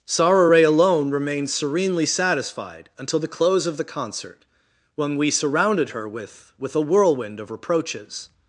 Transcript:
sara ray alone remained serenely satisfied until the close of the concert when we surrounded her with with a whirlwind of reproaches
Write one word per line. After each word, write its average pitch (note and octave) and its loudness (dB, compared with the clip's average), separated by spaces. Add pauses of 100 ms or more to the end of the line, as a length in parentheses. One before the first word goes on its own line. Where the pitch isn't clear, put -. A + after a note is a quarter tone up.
sara F3 4
ray E3 8
alone D#3 4
remained C#3+ -4
serenely E3 -2
satisfied B2+ -4
until C3+ -4
the D#3 -2
close F3 0
of D#3 -6
the D#3 -4
concert - -10 (500)
when D3 -2
we D3 0
surrounded D#3 0
her A2 -10
with G#2+ -14
with C3+ -8
a D#3 2
whirlwind C#3+ 2
of G#2+ -12
reproaches B2+ -6 (200)